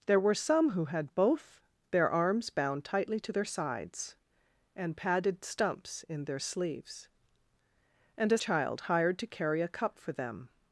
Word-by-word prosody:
There 200 -1 +7
were 210 +2 +4
some 315 +5 +4
who 170 -7 0
had 155 -3 -4
both 265 - +2 0.3
their 175 -4 +5
arms 185 +8 +2
bound 140 0 -1
tightly 195 +8 -1
to 220 +1 -6
their 205 -1 0
sides, - - -5 0.6
and 170 -4 -5
padded 185 0 +1
stumps 215 -4 -2
in 150 -3 -7
their 140 -2 -4
sleeves, 180 - -5 1.1
and 220 0 +2
a 225 - +8
child 225 - 0
hired 175 +1 +3
to 235 - -4
carry 160 -5 -1
a 170 - -2
cup 220 +5 -3
for 160 - -7
them. 125 -3 -8
180 Hz, 160 wpm, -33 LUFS, 160-210 Hz, 1.1 s, a